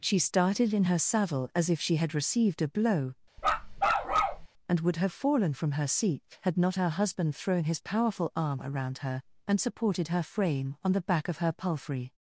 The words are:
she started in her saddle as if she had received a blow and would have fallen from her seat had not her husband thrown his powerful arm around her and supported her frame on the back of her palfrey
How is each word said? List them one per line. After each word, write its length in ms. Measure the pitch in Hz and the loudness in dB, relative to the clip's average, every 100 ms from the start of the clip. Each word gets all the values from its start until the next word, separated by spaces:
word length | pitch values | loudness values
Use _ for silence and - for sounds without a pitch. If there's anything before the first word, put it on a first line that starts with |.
she 140 | - 190 | 2 0
started 560 | - 185 180 202 233 | 2 2 2 2 2
in 120 | 208 | 2
her 140 | 180 175 | 2 2
saddle 540 | - 220 196 135 127 | 2 0 0 -2 -2
as 160 | 175 170 | 0 0
if 120 | 165 | 0
she 160 | - 156 | 0 0
had 180 | 160 | 0
received 460 | 151 - 240 220 - | -2 -2 2 2 2
a 80 | 151 | -2
blow 460 | 214 226 175 131 - - - - - - - 1077 1077 - 1077 - - - - - | 0 2 2 -2 -8 -20 -4 -2 -2 -6 -2 0 0 2 0 0 -4 -12 -16 -2
and 120 | 175 | 0
would 160 | 170 165 | 2 0
have 160 | 185 | -2
fallen 420 | - 277 294 180 | 0 0 2 0
from 180 | 135 151 | 0 -2
her 160 | 143 143 | 0 -2
seat 340 | - 214 139 _ - | 0 0 -2 _ -4
had 160 | 185 175 | -2 2
not 180 | 180 | 0
her 160 | 185 180 | 2 0
husband 460 | 156 208 - 160 - | 0 -2 0 -2 -2
thrown 280 | - 180 | -2 0
his 160 | 156 165 | 0 -2
powerful 520 | - 208 233 - 165 - | -2 0 0 0 -2 0
arm 240 | 156 135 | -2 -2
around 340 | 135 139 131 131 | -4 -4 -4 -4
her 220 | 135 131 - - - | -4 -6 -8 -12 0
and 140 | 202 | 0
supported 480 | 233 - 220 185 160 | 0 0 0 0 0
her 160 | 180 | 0
frame 540 | 165 - 185 135 135 139 | 0 0 0 0 -2 -2
on 120 | 190 | 0
the 80 | 190 | 0
back 260 | - 165 160 | 2 0 0
of 100 | 156 | 0
her 140 | 170 | -2
palfrey 600 | - 190 156 - 135 127 _ _ | 0 -2 -2 -4 -6 -6 _ _